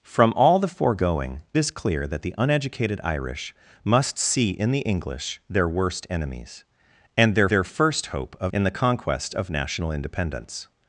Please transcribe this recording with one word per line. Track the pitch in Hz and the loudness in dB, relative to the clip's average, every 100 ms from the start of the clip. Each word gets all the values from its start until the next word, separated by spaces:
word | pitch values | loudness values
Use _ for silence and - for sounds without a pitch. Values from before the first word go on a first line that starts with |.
From | - - 113 | -4 4 4
all | - 139 185 | 6 4 4
the | 190 | 0
foregoing, | - - 95 90 80 65 67 - 151 | 0 0 2 0 0 -2 -8 -2 -2
is | 151 | -2
clear | - 110 76 73 | -2 -2 -2 -2
that | 80 | -4
the | 110 - | -6 -2
uneducated | 131 147 135 - 110 104 | 0 0 -2 -4 -2 -2
Irish | 80 76 64 71 - _ _ - | -2 -4 -4 -8 -12 _ _ -6
must | 101 120 135 - | 2 2 2 -2
see | - - 110 | -2 2 2
in | 87 110 | 2 0
the | 139 | 0
English | - 92 69 65 - - _ | 0 -2 -2 -8 -10 -12 _
their | 95 85 | 0 0
worst | 87 92 - - | 2 0 -2 -6
enemies; | 87 71 62 60 - _ _ _ _ _ - | -4 -4 -8 -14 -20 _ _ _ _ _ 2
and | 113 | 4
their | 104 98 | 4 4
their | 104 | 4
first | 90 - 160 147 - | 0 0 0 0 -6
hope | 71 64 - | -8 -8 -6
of | 92 | -4
in | 101 | 0
the | 98 | 0
conquest | - 123 117 - 65 - | 2 0 0 -2 -4 -4
of | - 95 | -6 -4
national | 73 67 - 82 | -4 -4 -4 -2
independence. | 76 69 - 85 62 55 - - _ | -2 -4 -4 -4 -4 -10 -14 -16 _